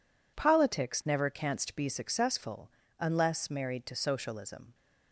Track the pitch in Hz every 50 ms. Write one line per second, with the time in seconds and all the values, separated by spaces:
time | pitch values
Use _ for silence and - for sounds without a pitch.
0 | _ _ _ _ _ _ _ - - 302 320 320 302 240 - - 131 120 - -
1 | - 156 147 139 143 139 - - 156 143 135 107 - - - - 143 135 - -
2 | 127 - - - 233 254 - - - - 104 - - - _ _ _ _ _ _
3 | 170 160 165 165 165 165 160 - - - 147 139 131 127 127 127 - - 127 -
4 | - 147 139 127 - - 113 107 101 - - - 123 123 - _ _ _ _ _
5 | _ _